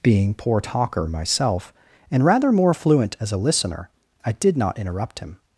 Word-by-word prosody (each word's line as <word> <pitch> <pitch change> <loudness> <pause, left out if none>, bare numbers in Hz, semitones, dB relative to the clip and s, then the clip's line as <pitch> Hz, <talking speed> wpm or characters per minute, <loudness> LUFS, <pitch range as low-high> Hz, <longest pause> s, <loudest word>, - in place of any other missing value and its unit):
Being 100 -4 +4
poor 110 0 -1
talker 120 -6 -3
myself, 80 +1 -1 0.4
and 130 +1 +3
rather 255 +10 +5
more 185 -5 +5
fluent 150 - +2
as 110 -1 -5
a 100 - -2
listener, 100 - -1 0.4
I 115 - -1
did 190 - +1
not 120 - -2
interrupt 100 +2 -7
him. 90 +2 -15
115 Hz, 170 wpm, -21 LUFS, 100-155 Hz, 0.4 s, rather